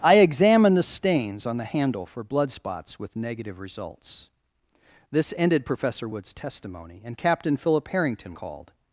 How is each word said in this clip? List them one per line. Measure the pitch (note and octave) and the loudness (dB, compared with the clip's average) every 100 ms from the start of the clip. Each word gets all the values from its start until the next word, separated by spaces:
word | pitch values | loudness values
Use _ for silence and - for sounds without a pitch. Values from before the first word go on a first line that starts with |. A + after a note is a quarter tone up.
"I | D#3+ | 8
examined | G#3 F3+ C3+ G3+ A3+ G#3 | 8 6 6 6 8 6
the | F#3 | 4
stains | D#3+ - F#3+ D#3+ G#2+ G2+ | 2 -2 0 0 -2 -6
on | A#2+ A#2 | -6 -6
the | |
handle | A2+ D#3 C#3 G#2 F2+ | -4 -2 -2 -2 -8
for | - | -12
blood | G#2+ C#3 C#3 | -4 -2 -2
spots | - G2+ F2 - - | -6 -10 -10 -12 -14
with | G2+ | -10
negative | A2+ A#2 A2+ G#2+ F#2 | -8 -8 -8 -10 -12
results." | F#2+ - F2+ - - - - _ _ _ _ _ _ _ _ | -14 -12 -12 -14 -18 -20 -20 _ _ _ _ _ _ _ _
This | D3 D#3 - | -2 -2 0
ended | E3+ D#3+ | 2 2
Professor | B2 C3 C3 - A2+ | -2 -4 -4 -4 -8
Wood's | G#2+ F#2 | -10 -12
testimony | - C#3+ - G#2+ F2+ E2 F2 | -12 -12 -12 -14 -14 -16 -16
and | A2+ A#2+ | -14 -2
Captain | E3+ E3 E3 C#3 | 0 0 0 0
Philip | E3+ D#3 - | 2 0 0
Harrington | F#3+ D#3 A2+ G2 | -2 -2 -4 -10
called. | E2 F2+ D2 D#2+ _ _ | -12 -12 -12 -18 _ _